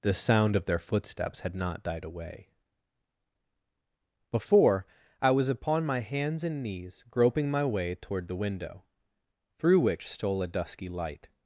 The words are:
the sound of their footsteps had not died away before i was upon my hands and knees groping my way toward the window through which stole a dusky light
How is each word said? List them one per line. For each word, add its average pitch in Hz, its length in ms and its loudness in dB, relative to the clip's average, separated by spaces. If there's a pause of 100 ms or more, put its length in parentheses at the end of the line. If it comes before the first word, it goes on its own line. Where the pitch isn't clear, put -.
the 101 120 2
sound 107 420 4
of 98 100 0
their 85 140 0
footsteps - 600 -4
had 90 140 -6
not 90 280 -4
died 85 200 -6
away 85 480 -12 (1800)
before 117 560 4 (340)
i 131 100 4
was 135 180 2
upon 156 360 -2
my 135 140 -2
hands 143 440 -4
and 151 200 -4
knees 90 460 -8
groping 123 420 2
my 143 140 0
way 92 280 0
toward 90 340 -6
the 92 80 -4
window 95 500 -6 (760)
through 175 220 4
which 101 260 0
stole 98 340 -2
a 90 60 -2
dusky 90 420 -6
light 87 400 -8 (160)